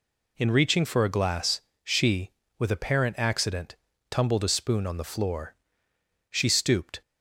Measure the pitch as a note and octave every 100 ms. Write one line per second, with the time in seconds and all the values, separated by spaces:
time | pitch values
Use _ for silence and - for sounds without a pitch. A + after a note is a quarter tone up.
0 | _ _ _ _ A#2 A#2+ D3+ F3+ D#3+ B2
1 | G#2+ G2+ F#2 E2+ - - _ _ - -
2 | B2 F#2+ F#2 _ _ _ A2 G2+ - C#3
3 | B2 G#2+ A#2 A2 - F2+ E2 - _ _
4 | _ - B2 A2+ G2 - - A2 F#2 F2
5 | D#2+ - G2 E2 D2+ _ _ _ _ _
6 | _ _ _ - B2 - - G#2+ - -
7 | _ _